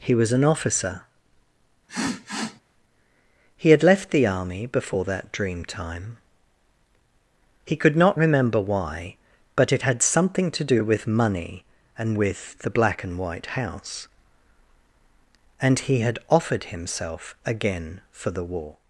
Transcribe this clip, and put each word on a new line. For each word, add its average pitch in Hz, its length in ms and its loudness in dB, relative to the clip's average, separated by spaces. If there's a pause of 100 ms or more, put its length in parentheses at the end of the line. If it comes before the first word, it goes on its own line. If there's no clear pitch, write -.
He 127 120 2
was 113 180 4
an 127 100 4
officer. 113 600 0 (2500)
(He 160 140 2
had 151 120 8
left 190 280 4
the 135 160 4
army 92 400 -2
before 98 400 -2
that 95 260 -6
dream 87 320 -6
time, 90 540 -10 (1500)
he 156 120 -2
could 151 200 4
not 175 240 6
remember 135 460 4
why, 90 560 -4 (400)
but 135 160 4
it 123 80 0
had 123 200 -2
something 185 500 0
to - 120 -6
do 123 220 2
with 107 220 0
money 104 580 0 (340)
and 113 180 -2
with 101 420 -2
the 113 120 -4
black 110 320 2
and 90 160 -8
white 90 400 -8
house: - 480 -8 (1500)
and 131 200 4
he 127 220 0
had 117 180 -2 (100)
offered 151 360 0
himself 85 680 -10 (100)
again 92 580 -4 (100)
for - 180 -6
the 90 140 -6
war.) 85 320 -8 (140)